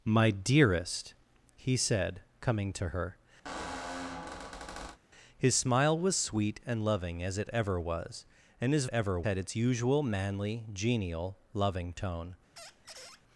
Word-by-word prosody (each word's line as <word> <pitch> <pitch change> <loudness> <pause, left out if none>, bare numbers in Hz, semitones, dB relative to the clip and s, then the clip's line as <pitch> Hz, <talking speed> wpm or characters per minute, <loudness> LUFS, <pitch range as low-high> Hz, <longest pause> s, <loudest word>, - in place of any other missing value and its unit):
"My 110 0 +6
dearest," 95 - +4 0.4
he 130 -1 0
said, - - +1 0.2
coming 100 -6 -1
to - - -4
her. - - -5 2.2
His 130 -2 +4
smile 135 +5 +5
was 185 +2 +2
sweet 105 -5 +1
and 115 -3 -2
loving 90 -5 -1
as 95 +2 -3
it 105 - -4
ever 100 -6 0
was, 85 0 -6 0.4
and 125 +5 +2
his 150 -4 +3
ever 100 -7 0
had 100 0 0
its 95 +3 -5
usual 125 +5 +2
manly, 100 +1 -2
genial, 95 -4 -2 0.2
loving 95 -3 -1
tone. 90 -1 -7
105 Hz, 120 wpm, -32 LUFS, 95-120 Hz, 2.2 s, My